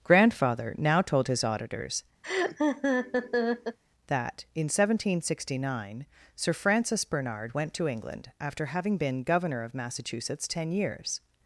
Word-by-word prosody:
Grandfather 135 - +6
now 155 +4 +5
told 140 -8 +2
his 130 -1 +2
auditors, 110 0 -3 2.0
that, 135 -5 -2
in 160 -2 -1
seventeen 205 0 +3
sixty 140 -4 -3
nine, 125 0 -5 0.3
Sir 170 - +1
Francis 215 +4 +3
Bernard 120 -6 -4
went 150 +3 -2
to 165 -3 0
England, 120 0 -8
after 145 +1 -4
having 180 +7 -1
been 130 -5 -2
governor 170 -8 +1
of 115 +2 -10
Massachusetts 120 +1 -4
ten 165 -2 -3
years. 190 - -2
145 Hz, 125 wpm, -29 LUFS, 125-175 Hz, 2.0 s, Grandfather